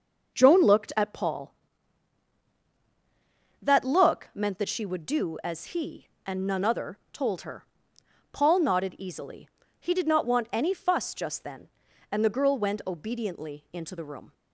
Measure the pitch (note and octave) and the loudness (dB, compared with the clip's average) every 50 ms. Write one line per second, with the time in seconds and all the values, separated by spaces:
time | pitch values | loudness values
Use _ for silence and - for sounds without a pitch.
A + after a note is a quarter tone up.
0 | _ _ _ _ _ _ _ - B3+ C4 E4 G4 E4+ G#3 G3+ G#3+ - - - A3 | _ _ _ _ _ _ _ 6 8 8 8 8 8 6 6 4 2 -2 -2 -2
1 | G#3+ - - - - E3 C#3+ C#3+ C#3 - _ _ _ _ _ _ _ _ _ _ | -2 -2 -4 -4 -4 -4 -4 -4 -12 -14 _ _ _ _ _ _ _ _ _ _
2 | _ _ _ _ _ _ _ _ _ _ _ _ _ _ _ _ _ _ _ _ | _ _ _ _ _ _ _ _ _ _ _ _ _ _ _ _ _ _ _ _
3 | _ _ _ _ _ _ _ _ _ _ _ _ F#3+ A3+ C#4 - - C4 C#4 F4+ | _ _ _ _ _ _ _ _ _ _ _ _ 2 4 4 4 4 2 4 6
4 | F4 F#3+ - - - - _ - G#3 G#3 F#3+ _ G#3+ - - - A3 F3+ F#3 F3 | 6 6 4 0 -10 -16 _ -4 -4 -4 -2 _ -4 -4 -4 -6 -6 -6 -6 -6
5 | D#3 - C#4+ D#4 G#3 E3 D#3+ - - F3 E3+ E3+ - - - E4+ D4 F3 - - | -4 -4 -2 -2 -2 -2 -4 -6 -6 -6 -8 -8 -10 -8 -6 -6 -6 -6 -8 -14
6 | _ _ _ _ _ - F#3 F#3+ F#3+ G3 G3 F#3 F#3+ G#3+ A#3 F3+ A#2 C3+ G3+ _ | _ _ _ _ _ -8 -6 -4 -2 -2 -2 0 0 0 0 -2 -4 -8 -10 _
7 | _ _ - - C#4+ A#3 F#3+ E3 - E3 B2+ G2 _ _ _ _ _ _ _ - | _ _ -8 -4 -2 -2 -2 -4 -8 -12 -12 -14 _ _ _ _ _ _ _ -20
8 | _ _ _ _ _ _ - - C#4+ D4+ F4 F#4+ E4 A#3 F#3 F#3 F#3+ F#3+ - - | _ _ _ _ _ _ -4 0 2 4 4 4 4 2 2 0 0 -2 -6 -8
9 | G3 F#3 D#3+ - C#3+ C3+ - - - _ _ _ _ _ _ _ - - F4 F#4 | -10 -10 -8 -10 -12 -12 -14 -16 -18 _ _ _ _ _ _ _ -4 -2 0 0
10 | D4+ D4+ D#4 D#4 - A#3 A#3+ B3 A3+ - - A3+ C4+ F4 F#4+ - - - F#4 C4 | 2 2 2 2 2 2 0 0 0 -2 -4 -2 0 -2 -2 -2 0 -2 0 0
11 | - - - - F3 D#3 - - _ C#3+ C3+ C3+ E3 _ _ _ _ _ _ _ | -4 -8 -8 -8 -6 -6 -8 -10 _ -12 -14 -14 -16 _ _ _ _ _ _ _
12 | _ _ - G3+ A3 G#3+ G#3+ B3+ C#4+ C#4 C#4 A#3+ G3+ G3 G3+ G#3+ - - F3+ D#3 | _ _ -2 0 0 0 2 2 2 2 2 2 0 -2 -2 -4 -6 -8 -8 -6
13 | D3+ G#3+ A#3+ G#3+ A3+ G3+ E3+ - D#3 D#3 D3 D3+ _ _ - F3 E3 - F3+ D#3+ | -6 -6 -6 -4 -4 -6 -6 -8 -10 -10 -10 -12 _ _ -10 -10 -10 -8 -8 -10
14 | D#3+ C#3+ C#3+ G#2+ F2+ C#3 _ _ _ _ | -10 -10 -10 -12 -14 -18 _ _ _ _